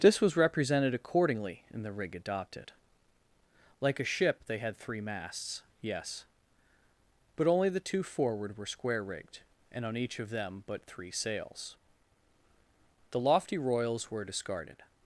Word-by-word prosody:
This 205 +2 +11
was 205 -5 +5
represented 145 -5 +5
accordingly 125 - +2
in 115 - -7
the 105 - -6
rig 100 -4 -6
adopted. 95 +1 -6 1.1
Like 140 0 +2
a - - 0
ship, - - +3
they 110 - -2
had 110 -2 -4
three 120 -6 -6
masts, 95 - -5 0.2
yes; - - -5 1.1
but 160 - +2
only 180 +3 +7
the 190 0 0
two 190 +1 -1
forward 105 - -1
were 105 - -9
square 115 +1 -1
rigged, 95 -1 -10 0.3
and 120 -1 -5
on 110 0 -3
each 125 +1 -2
of 115 -3 -6
them 100 -4 -4
but - - -8
three 90 0 -12
sails. - - -3 1.4
The - - +1
lofty 175 +8 +5
royals 120 -4 +1
were 110 -2 -4
discarded. 95 - -5
115 Hz, 150 wpm, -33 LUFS, 105-145 Hz, 1.4 s, This